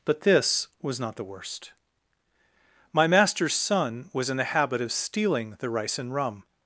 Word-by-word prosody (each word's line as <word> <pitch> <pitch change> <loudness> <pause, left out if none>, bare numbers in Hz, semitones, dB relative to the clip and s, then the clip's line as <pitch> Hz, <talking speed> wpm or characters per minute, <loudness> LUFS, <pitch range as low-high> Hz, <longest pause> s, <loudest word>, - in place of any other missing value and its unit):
But 150 0 -1
this 195 -1 +4
was 135 -4 -5
not 110 -4 -6
the - - -9
worst. 95 -1 -11 1.2
My 155 +1 +5
master's 185 -2 +4
son 140 - 0
was 130 0 -2
in 130 - -3
the 130 - +1
habit 140 -3 0
of 120 -2 -4
stealing 120 - -1
the 125 - -5
rice 110 -2 -2
and 130 -2 -8
rum. 125 -9 -4
130 Hz, 170 wpm, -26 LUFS, 115-155 Hz, 1.2 s, My